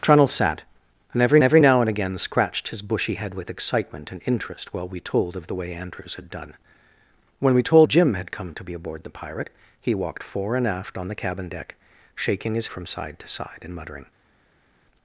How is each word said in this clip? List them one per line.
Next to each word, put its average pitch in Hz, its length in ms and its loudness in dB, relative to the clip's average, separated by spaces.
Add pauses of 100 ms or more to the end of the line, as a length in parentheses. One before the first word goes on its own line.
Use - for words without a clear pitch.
Trunnell 147 260 8
sat, 82 360 0 (500)
and 123 80 2
every 123 220 6
every 135 180 8
now 131 220 8
and 113 80 2
again 95 300 -2
scratched - 500 -2
his 104 140 -8
bushy 104 320 -2
head 101 220 -6
with 92 160 -8
excitement 90 600 -4
and 90 140 -10
interest - 480 -4
while 90 160 -6
we 90 100 -8
told 92 380 0
of 87 100 -10
the 101 80 -4
way 90 180 -4
Andrews 87 440 -10
had 85 120 -14
done. 78 260 -12 (840)
When 131 160 4
we 123 80 6
told 160 260 8
Jim 151 320 6
had 92 160 -6
come 87 240 -10
to - 100 -12
be 87 100 -8
aboard 82 280 -10
the 76 80 -12
Pirate, 80 400 -10 (300)
he 113 160 0
walked 87 260 -6
fore 104 320 -4
and 123 140 0
aft 92 280 -6
on 92 120 -6
the 101 80 -6
cabin 92 320 -4
deck, 82 260 -10 (400)
shaking 110 400 -2
his 113 160 -2
from 87 160 -10
side 80 340 -10
to - 80 -12
side, - 340 -8
and 87 140 -12
muttering. 76 300 -12 (1000)